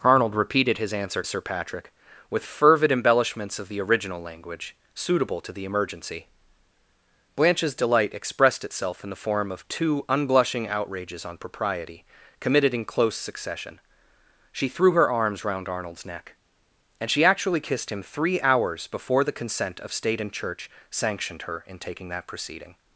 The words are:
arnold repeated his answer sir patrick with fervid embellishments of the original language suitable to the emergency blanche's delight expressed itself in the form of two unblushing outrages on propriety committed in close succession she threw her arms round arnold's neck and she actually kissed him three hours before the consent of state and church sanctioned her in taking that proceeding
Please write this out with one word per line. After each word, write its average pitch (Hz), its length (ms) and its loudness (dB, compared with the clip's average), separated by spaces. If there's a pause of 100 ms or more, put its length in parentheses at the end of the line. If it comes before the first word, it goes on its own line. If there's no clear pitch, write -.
arnold 123 320 6
repeated 117 420 2
his 104 160 -2
answer 101 300 -4
sir - 160 -4
patrick 92 520 -8 (380)
with 110 140 -2
fervid 151 460 6
embellishments 117 680 4
of 98 100 -8
the 101 120 -4
original 95 420 0
language 85 520 -12 (200)
suitable 131 480 -2
to - 100 -12
the 95 140 -8
emergency 95 640 -4 (1080)
blanche's 160 380 2
delight 117 400 2
expressed - 500 2
itself - 400 -6
in 101 60 -8
the 101 60 -6
form 104 360 -2
of - 160 -10
two 151 400 0
unblushing 131 600 2
outrages 92 560 -6
on 85 140 -10
propriety 90 680 -6 (360)
committed 139 340 4
in 117 100 -4
close 113 320 0
succession - 640 -10 (720)
she - 180 -2
threw 180 240 4
her 160 180 4
arms 110 340 0
round 95 240 -2
arnold's 90 380 -8
neck 85 300 -12 (600)
and 113 120 -4
she 143 120 2
actually 180 380 4
kissed - 320 -4
him 101 100 -4
three 170 380 -2
hours 117 460 2
before 127 380 0
the 139 140 -4
consent 104 420 -4
of - 120 -10
state 113 300 -2
and 104 100 -6
church - 380 -8 (200)
sanctioned 101 520 -4
her 85 240 -8
in 92 120 -14
taking 92 300 -10
that 90 180 -8
proceeding 80 500 -12 (200)